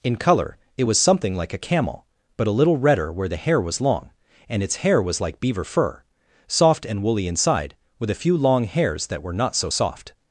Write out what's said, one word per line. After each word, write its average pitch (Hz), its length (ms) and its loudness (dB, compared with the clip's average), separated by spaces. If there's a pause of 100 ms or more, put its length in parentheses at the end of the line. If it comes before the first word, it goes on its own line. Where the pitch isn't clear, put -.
In 123 120 0
color 135 420 0 (200)
it 127 80 0
was 110 140 2
something 175 380 2
like 85 180 -6
a 95 40 -10
camel, 135 480 -2 (320)
but 110 100 0
a 104 40 2
little 147 260 4
redder 123 340 2
where 92 160 -4
the 87 80 -2
hair 156 240 0
was 85 220 -4
long, 127 300 0 (360)
and 104 160 -2
its - 140 -4
hair 180 240 2
was 90 180 -2
like 82 200 -4
beaver 110 240 -2
fur - 400 -2 (440)
soft - 380 2
and 101 180 -4
woolly 104 240 0
inside, 87 480 -2 (240)
with 113 100 -4
a 104 60 0
few 175 200 0
long 131 280 2
hairs 110 440 -2
that 76 140 -6
were 85 120 -6
not 113 220 -2
so 90 140 -2
soft. - 460 -4 (180)